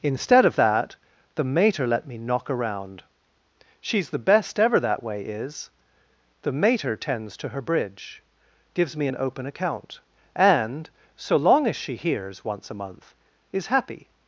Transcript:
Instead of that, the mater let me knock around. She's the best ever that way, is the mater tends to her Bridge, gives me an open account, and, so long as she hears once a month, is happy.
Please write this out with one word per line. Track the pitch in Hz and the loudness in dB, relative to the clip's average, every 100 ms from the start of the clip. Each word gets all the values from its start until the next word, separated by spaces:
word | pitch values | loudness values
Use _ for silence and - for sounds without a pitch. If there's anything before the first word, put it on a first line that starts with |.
Instead | 147 135 - 254 | -2 -4 6 6
of | 202 | 6
that, | - 113 107 - - _ _ _ | 4 4 4 0 -10 _ _ _
the | - | -4
mater | 131 143 214 170 123 | 0 2 2 2 0
let | 120 143 | 0 -2
me | 117 | -10
knock | 117 123 - | -2 -2 -2
around. | 123 117 101 98 95 _ _ _ _ _ _ _ _ | -4 -2 -4 -8 -14 _ _ _ _ _ _ _ _
She's | - 214 160 | -2 -2 -2
the | 139 | -2
best | 117 214 - - | 4 4 4 0
ever | 226 226 | 2 2
that | 117 - | 0 -2
way, | 117 104 | -4 -6
is | 107 104 131 151 - _ _ _ _ _ _ _ | -6 -8 -8 -10 -18 _ _ _ _ _ _ _
the | 147 | -4
mater | 135 202 254 135 | 2 2 2 -2
tends | 110 - 120 107 - | -4 -4 -4 -6 -10
to | 139 | -8
her | 127 | -8
Bridge, | 120 165 104 101 - - _ _ _ _ _ | -2 -2 -2 -10 -18 -18 _ _ _ _ _
gives | - 165 147 | -4 -4 -2
me | |
an | 139 131 | -4 -2
open | 131 - 131 | -6 -6 -12
account, | - 180 117 - - _ _ _ | -6 -4 -6 -10 -20 _ _ _
and, | - 196 147 110 143 160 _ _ _ | 2 4 4 0 -6 -10 _ _ _
so | - 160 | 0 4
long | 160 285 269 | 6 4 4
as | |
she | - - | -4 -8
hears | 117 165 120 98 95 | -4 -2 -2 -6 -8
once | 113 101 - | -8 -8 -10
a | |
month, | 104 98 92 - _ _ _ _ | -10 -10 -12 -20 _ _ _ _
is | 190 - | -8 0
happy. | 262 - - - _ | 0 0 -14 -16 _